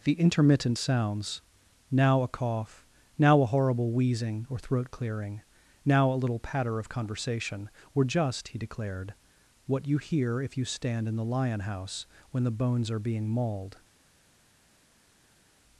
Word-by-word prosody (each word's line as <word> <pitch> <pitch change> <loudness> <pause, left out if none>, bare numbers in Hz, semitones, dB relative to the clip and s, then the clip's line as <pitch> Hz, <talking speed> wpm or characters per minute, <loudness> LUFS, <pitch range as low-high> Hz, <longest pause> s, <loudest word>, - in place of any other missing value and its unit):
The 145 - +4
intermittent 145 -8 +5
sounds, 105 -5 -1 0.5
now 135 0 +5
a 125 - -1
cough, 115 -3 -5 0.3
now 145 -1 +8
a - - +4
horrible 130 -3 +2
wheezing 120 -2 0
or 130 - -5
throat 125 +1 -3
clearing, 110 -4 -6 0.4
now 135 -2 +6
a 130 - -1
little 120 -2 -1
patter 120 -3 -3
of 110 -1 -7
conversation, 110 -2 -5 0.3
were 135 - +5
just, 130 0 0
he - - -10
declared, 105 -3 -8 0.5
what 135 +2 -2
you 145 +1 +3
hear 130 -4 -1
if 135 -2 -6
you 130 - -1
stand 115 -3 -3
in 110 - -3
the 115 - -3
lion 120 -2 -1
house 95 -1 -7 0.2
when 125 -1 -1
the 125 - +1
bones 120 -1 0
are 110 - -3
being 110 -1 -3
mauled. 105 -5 -3
120 Hz, 150 wpm, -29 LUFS, 110-130 Hz, 0.5 s, now